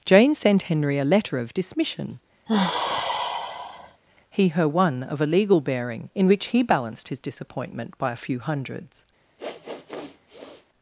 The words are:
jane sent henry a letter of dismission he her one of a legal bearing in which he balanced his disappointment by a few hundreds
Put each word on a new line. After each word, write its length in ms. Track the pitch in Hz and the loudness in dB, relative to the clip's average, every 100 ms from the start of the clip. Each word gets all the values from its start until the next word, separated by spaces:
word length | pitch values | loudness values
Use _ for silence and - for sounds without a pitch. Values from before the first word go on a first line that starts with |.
jane 280 | - 190 269 | 8 8 8
sent 300 | 302 208 196 | 6 4 4
henry 340 | - 156 147 143 | 2 0 2 0
a 80 | |
letter 320 | 139 196 - 135 | 4 2 2 -4
of 160 | 117 | -4
dismission 640 | - 180 311 320 - 139 120 _ _ - 214 185 - - - - - - - - - - - - _ _ _ _ | -6 -4 -4 -4 -4 -10 -12 _ _ -2 0 2 -2 -2 -4 -4 -4 -4 -8 -10 -14 -16 -18 -20 _ _ _ _
he 200 | - 185 | 2 2
her 180 | 156 160 | 2 0
one 340 | 160 185 127 | 2 2 0
of 160 | 131 143 | -6 -2
a 60 | 151 | 2
legal 340 | 175 208 180 | 2 4 2
bearing 500 | 139 127 120 113 - | 2 -4 -4 -8 -8
in 120 | - 185 | 2 4
which 200 | 202 - | 4 2
he 140 | 240 | 0
balanced 460 | 240 156 117 113 - | 2 0 0 -10 -10
his 120 | 139 | -8
disappointment 800 | - - - - 123 - 117 - | -8 -10 -12 -10 -10 -10 -12 -6
by 140 | 131 | -6
a 40 | 117 | -4
few 240 | - 123 | -6 -6
hundreds 640 | 156 143 127 123 - - - _ _ _ - - - - - - 285 - _ - - 554 _ _ | -4 -4 -6 -10 -12 -20 -20 _ _ _ -14 -12 -14 -16 -12 -14 -14 -18 _ -20 -20 -20 _ _